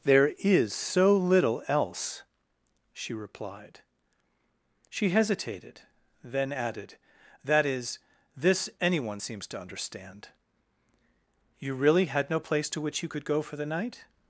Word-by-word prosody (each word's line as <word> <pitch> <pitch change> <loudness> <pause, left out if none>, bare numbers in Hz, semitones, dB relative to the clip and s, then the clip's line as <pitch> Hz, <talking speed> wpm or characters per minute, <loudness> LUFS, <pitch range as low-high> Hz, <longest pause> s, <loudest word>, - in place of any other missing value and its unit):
"There 140 0 +6
is 185 - +4
so 190 +2 +4
little 180 - +3
else," - - -1 0.7
she - - -8
replied. 105 -3 -12 1.1
She 200 - 0
hesitated, 210 +1 -1 0.4
then 135 +2 -3
added, 120 -5 -6 0.5
"That 150 +2 +4
is, 130 -3 -3 0.4
this 185 +6 +2
anyone 145 - 0
seems 100 -1 -8
to - - -9
understand." 95 +2 -10 1.3
"You 135 0 -5
really 150 +8 +5
had 140 -1 -1
no 160 0 +1
place 150 -1 -1
to 155 - -4
which 150 +2 -3
you 165 - -6
could 150 -2 -8
go 150 0 0
for 150 - -11
the 150 0 -5
night?" 170 +11 -5
150 Hz, 130 wpm, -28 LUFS, 130-180 Hz, 1.3 s, There